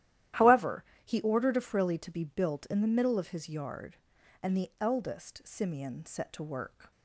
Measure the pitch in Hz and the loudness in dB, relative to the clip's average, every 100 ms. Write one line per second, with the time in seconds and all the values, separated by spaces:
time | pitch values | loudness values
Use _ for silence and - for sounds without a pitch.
0 | _ _ _ - 226 247 160 92 - - | _ _ _ 8 10 10 6 -6 -12 -20
1 | - 226 214 226 262 247 - 202 180 165 | -4 -2 2 2 2 0 -2 0 0 0
2 | - 170 160 - 175 147 - 202 220 226 | -6 -8 -6 -2 -2 -2 -4 -2 0 2
3 | 254 220 170 170 160 151 139 - - - | 2 0 -2 -10 -8 -8 -8 -10 -12 -18
4 | _ _ _ - 190 190 185 _ 220 262 | _ _ _ -8 -2 -2 -2 _ -2 -2
5 | 185 - - - - - 190 147 135 131 | -4 -10 -12 -20 -20 -6 -6 -4 -8 -10
6 | 160 - - - 151 131 107 _ - _ | -12 -8 -8 -8 -8 -8 -8 _ -20 _